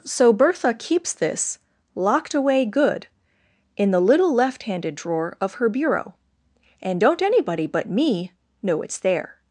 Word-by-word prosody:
So 250 -5 +4
Bertha 270 - +3
keeps 335 +10 -2
this - - -2 0.4
locked - - 0
away 270 -2 +2
good 280 +6 0 0.7
in 200 -1 +2
the 180 - +3
little 310 - +4
left 255 +1 0
handed 180 -7 -5
drawer 165 +2 -5
of 195 0 -3
her 235 -2 +1
bureau, 270 +8 -2 0.7
and 185 0 -4
don't 295 - +4
anybody 330 - +1
but - - -4
me 195 - -1 0.3
know 175 -6 -1
it's - - -8
there. 185 -4 -2
235 Hz, 150 wpm, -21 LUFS, 185-285 Hz, 0.7 s, So